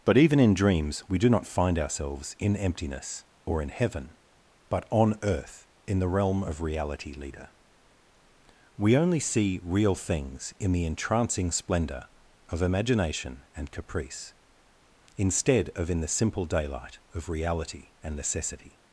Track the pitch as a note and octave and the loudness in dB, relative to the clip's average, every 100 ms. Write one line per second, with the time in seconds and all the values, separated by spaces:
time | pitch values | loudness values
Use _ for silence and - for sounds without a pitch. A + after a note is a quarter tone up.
0 | - G#2+ D#3+ C#3+ A#2 F#2 G2+ E2+ D2 C#2+ | 6 6 8 8 6 6 6 4 0 -6
1 | - F#2+ A#2+ A2+ - - F2+ E2 D2 - | -4 2 4 4 2 0 2 2 -2 -4
2 | C#2+ C#2 C#2 - G#2 G2+ F#2+ E2 D2+ C2 | -6 -6 -10 -4 0 0 -2 -2 -6 -8
3 | - - - _ - E2 C#2+ - A#2+ E2 | -10 -14 -18 _ -4 -4 -4 -2 -2 -2
4 | C#2 - _ _ _ _ _ F#2 - A2 | -10 -18 _ _ _ _ _ -4 0 2
5 | A2 G#2+ G#2 D#2+ - - _ _ - F#2+ | 4 2 -2 -2 -4 -18 _ _ -4 0
6 | F#2 F#2+ G2 F#2+ G2 D2+ D#2+ D#2 D2 C#2+ | 2 2 2 0 -2 -4 -4 -2 -4 -6
7 | D2+ C#2+ C#2+ A#1+ - _ _ _ _ _ | -10 -12 -14 -14 -20 _ _ _ _ _
8 | _ _ _ _ _ _ _ - G#2 C3 | _ _ _ _ _ _ _ 0 4 6
9 | F3 E3 - A#2 G2+ F2+ F2 F#2+ G#2+ F2+ | 4 2 0 0 0 -2 0 2 2 0
10 | - E2 C2+ C2 - - F#2 F2+ E2 D#2+ | -2 -4 -4 -12 -14 -4 0 0 0 -4
11 | - A2+ A#2 - F2+ - - F2 D2+ C2 | -2 0 0 -2 -2 -4 -2 -2 -2 -6
12 | - - _ _ - E2 F2+ F#2 A#2 A#2 | -14 -20 _ _ -10 -2 0 0 0 0
13 | E2 - - C2+ _ - D2 - - F2+ | 0 -4 -10 -14 _ -12 -10 -10 -8 -8
14 | C#2 - - _ _ _ _ _ _ _ | -8 -14 -18 _ _ _ _ _ _ _
15 | - - F#2+ - - B2 D#2+ - E2+ E2+ | -18 -2 0 0 2 2 0 -4 -2 -2
16 | D#2 - A2+ - E2 F2 D2 C2+ - - | -2 0 0 -2 -2 -2 -4 -10 -12 -20
17 | _ G#2+ F#2 D#2+ E2 E2+ D#2 D#2 - _ | _ -12 -6 -4 -2 -4 -6 -12 -18 _
18 | D#2+ D2 - - - - D#2 _ _ | -10 -8 -6 -6 -8 -12 -18 _ _